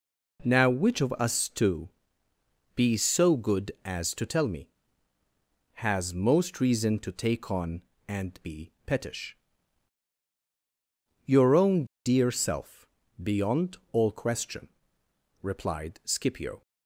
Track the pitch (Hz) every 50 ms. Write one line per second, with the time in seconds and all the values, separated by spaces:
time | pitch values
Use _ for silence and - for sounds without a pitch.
0 | _ _ _ _ _ _ _ _ - 123 123 127 131 127 127 131 175 240 240 -
1 | 143 123 - - 120 113 - - - - _ - 117 98 87 78 85 90 _ _
2 | _ _ _ _ _ _ _ _ _ _ _ _ _ _ _ - 123 120 113 104
3 | - - - - 175 180 160 123 104 110 101 95 98 - - _ _ 95 92 87
4 | 85 - - - 113 - - 160 156 117 87 71 - _ _ _ _ _ _ _
5 | _ _ _ _ _ _ _ _ _ _ _ _ _ _ _ - 117 110 101 95
6 | 87 90 90 90 98 117 143 175 180 - - - 131 127 120 110 107 110 110 104
7 | - 95 90 - - 113 117 117 - - 101 92 87 82 85 87 _ _ _ _
8 | _ - 101 98 95 90 - - _ 85 78 78 82 - _ _ _ - 135 127
9 | - - - - - - - _ _ _ _ _ _ _ _ _ _ _ _ _
10 | _ _ _ _ _ _ _ _ _ _ _ _ _ _ _ _ _ _ _ _
11 | _ _ _ _ _ - 131 135 127 127 139 170 196 196 190 175 139 - _ _
12 | _ 123 123 131 123 123 - - - - 80 69 - - - - _ _ _ _
13 | _ _ _ - 90 101 104 101 98 104 120 156 180 180 - - _ _ - 117
14 | 113 107 - - - 120 117 - - - - - - - _ _ _ _ _ _
15 | _ _ _ _ _ _ _ _ - 95 95 - - 95 82 78 78 82 - -
16 | _ - - - - 135 - - 76 57 50 - _ _ _ _ _